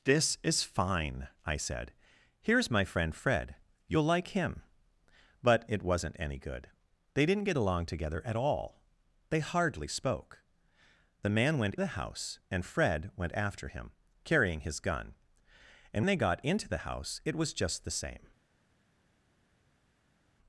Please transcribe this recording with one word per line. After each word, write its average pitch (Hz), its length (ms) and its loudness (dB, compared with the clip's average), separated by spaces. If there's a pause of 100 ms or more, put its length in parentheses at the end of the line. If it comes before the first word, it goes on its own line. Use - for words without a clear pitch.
'This 143 380 4
is 160 220 2
fine!' 78 640 0 (180)
I 76 120 0
said - 360 -6 (480)
'Here's 240 300 2
my 104 120 4
friend 82 300 0
Fred. 73 420 -2 (320)
You'll 160 240 2
like 175 180 0
him.' 170 340 -2 (800)
But 117 240 6
it 104 160 -2
wasn't 87 340 0
any 71 220 -4
good. 65 320 -10 (420)
They 143 140 4
didn't 202 220 2
get 180 80 0
along 90 280 2
together 80 400 -4
at 110 100 -4
all. 113 460 -2 (480)
They 160 120 2
hardly 147 460 -2
spoke. - 560 -4 (800)
The 101 80 2
man 127 300 4
went 104 180 2
the 190 180 -2
house, - 440 -8 (120)
and 90 140 -2
Fred 95 520 0
went 87 180 -4
after 101 340 -4
him, 58 220 -10 (340)
carrying 95 360 2
his 78 200 -6
gun. 57 320 -4 (800)
And 110 140 2
they 196 120 2
got 92 280 0
into 185 240 -2
the - 160 -4
house 65 400 -8
it 156 120 -4
was 156 180 -2
just - 300 -2
the 80 120 -6
same. - 300 -10 (2250)